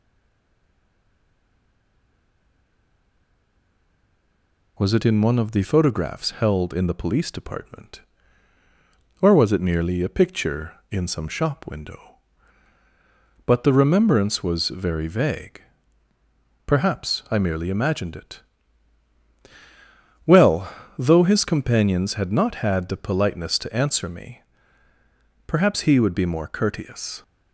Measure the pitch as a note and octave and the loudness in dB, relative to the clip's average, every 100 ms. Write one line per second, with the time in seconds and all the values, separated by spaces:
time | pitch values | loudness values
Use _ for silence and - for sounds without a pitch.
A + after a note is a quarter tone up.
0 | _ _ _ _ _ _ _ _ _ _ | _ _ _ _ _ _ _ _ _ _
1 | _ _ _ _ _ _ _ _ _ _ | _ _ _ _ _ _ _ _ _ _
2 | _ _ _ _ _ _ _ _ _ _ | _ _ _ _ _ _ _ _ _ _
3 | _ _ _ _ _ _ _ _ _ _ | _ _ _ _ _ _ _ _ _ _
4 | _ _ _ _ _ _ _ _ G2 A2 | _ _ _ _ _ _ _ _ 0 2
5 | A#2+ G#2+ A2 B2 A2 G#2 F#2+ D3+ D3+ G#2 | 2 2 2 0 0 -2 2 2 2 0
6 | D2+ - - - A2 G2 F2+ E2+ F2+ F2 | -6 -8 -12 -2 0 0 -2 -2 -4 -4
7 | F2 A#2+ - - - - - - - - | -4 -4 -4 -10 -12 -14 -14 -20 -20 -20
8 | _ _ _ _ _ _ _ _ _ _ | _ _ _ _ _ _ _ _ _ _
9 | _ _ G3 F#3 G#2+ G2 F2+ E2+ E2+ F2+ | _ _ 6 6 6 2 2 0 0 0
10 | F2+ - F3+ - - D2 D#2+ - _ G#2 | -2 0 0 0 -6 -6 -10 -18 _ -6
11 | F2 - D#2+ - D#3+ C#3 - D#2 D2+ E2+ | -4 -6 -8 -4 -6 -6 -12 -12 -14 -16
12 | - _ _ _ _ _ _ _ _ _ | -20 _ _ _ _ _ _ _ _ _
13 | _ _ _ _ - B2 D3 C3+ C#3 F#3 | _ _ _ _ 0 2 4 4 4 4
14 | A3+ B2 G2 - F#2 E2+ - - F#2 D#2+ | 4 2 2 -2 -2 -2 -4 -4 -4 -2
15 | D#2+ G2+ C#3+ D#2 - - _ _ _ _ | -4 -4 -4 -4 -12 -20 _ _ _ _
16 | _ _ _ _ _ _ - C#3 F3+ A#2+ | _ _ _ _ _ _ -2 0 0 -2
17 | - - - A2 F#2 D#2+ F2 G2 C#3 D#3 | -6 -8 -2 0 0 -2 -4 -2 -2 -4
18 | F2 E2+ _ - _ _ _ _ _ _ | -8 -12 _ -20 _ _ _ _ _ _
19 | _ _ _ _ - - - - - _ | _ _ _ _ -20 -20 -20 -20 -20 _
20 | _ _ - F#3 A#2+ E2 F#2 - - - | _ _ 6 8 8 4 -6 -16 -16 -4
21 | B2+ E3+ F3 G#3 - D#3 C3 A#2 G#2 F#2 | 4 6 6 2 0 -2 2 2 4 2
22 | G2 - F#2 A2+ A3+ - A2 F#2+ F2+ F#2+ | -2 -4 -2 0 -2 -2 -2 -2 -4 -8
23 | - F#2 G2+ E2+ E2 - - A2+ D3 - | -4 -2 -2 -2 -6 -6 -4 -4 -2 -4
24 | E2+ E2+ - - _ _ _ _ _ _ | -6 -12 -16 -20 _ _ _ _ _ _
25 | _ _ _ _ - D3+ G3+ - - C3+ | _ _ _ _ -6 -2 -2 0 2 4
26 | G#2+ F2 F2 E2 D#2 - G#2+ - - - | 2 0 -2 -4 -8 -4 -4 -4 -16 -14
27 | - - _ _ _ | -14 -16 _ _ _